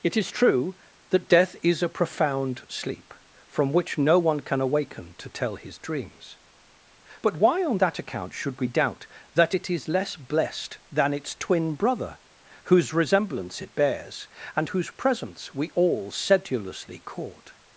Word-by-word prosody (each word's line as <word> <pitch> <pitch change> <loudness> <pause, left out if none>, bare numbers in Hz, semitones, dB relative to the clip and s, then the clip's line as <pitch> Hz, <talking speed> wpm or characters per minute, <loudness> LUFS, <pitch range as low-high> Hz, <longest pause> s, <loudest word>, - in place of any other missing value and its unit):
It 170 +6 +1
is 210 -5 +1
true 185 - +3 0.3
that 185 -1 +1
death 180 +1 +6
is 170 0 +2
a 170 - +2
profound 135 -7 -1
sleep, - - -7 0.3
from 140 -2 0
which 170 -1 +1
no 155 +5 +6
one 160 -4 +3
can 135 -1 -2
awaken 135 +2 -2
to - - -11
tell - - -4
his - - -14
dreams. - - -8 0.8
But - - 0
why 370 0 +4
on 240 - 0
that 185 -4 +2
account - - -7
should 135 -2 -6
we 125 - 0
doubt 120 - 0 0.3
that 170 +2 +5
it 185 0 -1
is 170 -6 -3
less 185 +4 -1
blessed 150 +2 -3
than 145 +1 +2
its 145 0 -5
twin 165 -4 0
brother, 245 - -1 0.5
whose 180 -3 +5
resemblance 165 - +1
it - - -13
bears, - - -1 0.3
and 155 0 0
whose 180 -2 -3
presence 260 -3 -3
we 145 +4 -3
all 175 - +1
sedulously 130 - 0
court? - - -12
165 Hz, 160 wpm, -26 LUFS, 140-185 Hz, 0.8 s, death